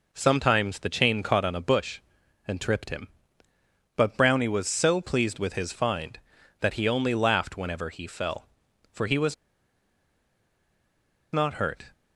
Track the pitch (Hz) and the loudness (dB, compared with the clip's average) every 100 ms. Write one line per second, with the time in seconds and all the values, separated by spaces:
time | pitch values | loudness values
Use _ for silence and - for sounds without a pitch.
0 | _ - 135 135 131 110 101 - - - | _ 0 2 4 4 4 2 -4 -6 2
1 | 120 110 101 107 95 87 90 127 - - | 2 2 2 2 2 -4 2 0 0 -14
2 | _ _ _ _ - 92 - 107 - - | _ _ _ _ -8 -6 -2 -2 -4 -10
3 | 98 _ _ _ _ _ _ _ _ - | -12 _ _ _ _ _ _ _ _ 0
4 | 110 - 131 131 117 104 92 - 160 180 | 0 4 4 4 2 0 -2 2 2 2
5 | - 131 113 - 98 - 87 - 120 92 | 0 0 0 -2 -4 -4 -6 -2 -2 -2
6 | 80 - _ _ - _ 104 - 107 123 | -8 -14 _ _ -20 _ -2 0 0 2
7 | 127 113 113 110 - - 90 85 82 - | 0 2 2 2 -2 -8 -8 -6 -8 -10
8 | 85 - 90 - - _ _ _ _ - | -14 -6 -6 -6 -12 _ _ _ _ -6
9 | 107 139 151 - _ _ _ _ _ _ | -2 0 0 -4 _ _ _ _ _ _
10 | _ _ _ _ _ _ _ _ _ _ | _ _ _ _ _ _ _ _ _ _
11 | _ _ _ 156 151 - 87 - - _ | _ _ _ -2 -2 0 -4 -4 -18 _
12 | _ | _